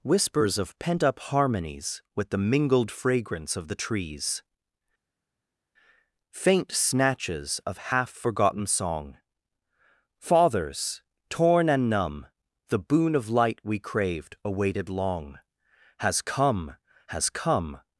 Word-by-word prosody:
Whispers 150 - +3
of 100 -2 -5
pent 175 0 -1
up 135 -2 +3
harmonies, 100 - -1
With 105 -1 -4
the 100 - -1
mingled 130 +3 +3
fragrance 110 - -2
of - - -8
the - - -6
trees; 80 - -3 1.9
Faint 185 -1 +2
snatches 90 - +1
of - - -7
half 125 -1 +1
forgotten 105 -3 0
song 80 -9 -1 1.0
Fathers! 165 - +2 0.3
torn 170 -1 +5
and 130 -4 +3
numb, 85 - -2 0.4
The - - +1
boon 155 - +2
of 115 -6 -2
light 115 -1 +3
we 105 -1 -3
craved, 95 -7 -3
awaited 100 -2 -2
long, 90 -7 -4 0.6
Has - - +2
come, 105 - 0 0.3
has - - 0
come! 75 -5 -2
105 Hz, 115 wpm, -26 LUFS, 85-135 Hz, 1.9 s, torn